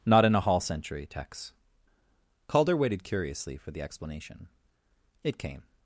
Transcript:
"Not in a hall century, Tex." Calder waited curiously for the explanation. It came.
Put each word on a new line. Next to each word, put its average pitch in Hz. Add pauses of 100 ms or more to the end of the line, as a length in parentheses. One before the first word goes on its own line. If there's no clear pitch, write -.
"Not 110
in 110
a 98
hall 90
century, 78
Tex." - (920)
Calder 156
waited 123
curiously 73
for -
the 76
explanation. 78 (760)
It 151
came. - (220)